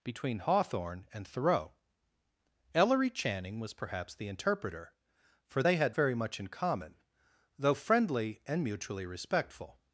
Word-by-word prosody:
Between 125 -1 -4
Hawthorne 90 +1 0
and 100 -4 -10
Thoreau, - - +1 1.0
Ellery 260 +10 +6
Channing 100 - -3
was 110 -2 -7
perhaps 90 -3 -7
the 105 - -8
interpreter, 100 - -3 0.5
for 135 - -1
they 175 +5 +6
had 145 -8 +2
very 135 -1 +3
much 110 -2 -3
in 100 - -8
common, - - -3 0.6
though 140 +1 +5
friendly 135 - +2
and 155 +4 -1
mutually 105 -4 -5
respectful. 90 -5 -3
110 Hz, 135 wpm, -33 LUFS, 95-150 Hz, 1.0 s, Ellery